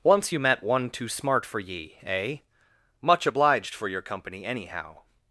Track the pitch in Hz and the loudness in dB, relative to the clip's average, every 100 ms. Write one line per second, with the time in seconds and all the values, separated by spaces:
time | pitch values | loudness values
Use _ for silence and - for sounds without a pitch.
0 | 165 202 196 160 135 127 101 127 123 - | 6 6 4 0 2 2 2 0 0 -6
1 | 117 - 139 131 - 110 92 87 78 - | -8 -4 0 0 0 -8 -8 -10 -12 -14
2 | - 95 107 147 _ _ _ _ _ _ | -4 -2 -2 -8 _ _ _ _ _ _
3 | 147 170 151 127 147 127 - - 101 95 | 2 4 2 4 4 4 -2 -6 -4 -6
4 | - 98 - 95 98 123 85 87 80 80 | -6 -10 -8 -10 -8 -8 -8 -12 -12 -18
5 | _ _ _ | _ _ _